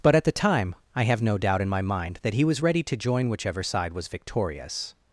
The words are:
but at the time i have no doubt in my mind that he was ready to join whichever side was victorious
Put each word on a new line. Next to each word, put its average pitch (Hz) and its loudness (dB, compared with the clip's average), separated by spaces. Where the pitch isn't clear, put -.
but 147 6
at 160 4
the 160 2
time 127 0
i 127 2
have 117 2
no 110 2
doubt 95 2
in 98 0
my 95 0
mind 92 -4
that 110 0
he 127 2
was 156 2
ready 170 2
to 139 -4
join 123 0
whichever 95 -4
side 87 -2
was 85 -8
victorious - -6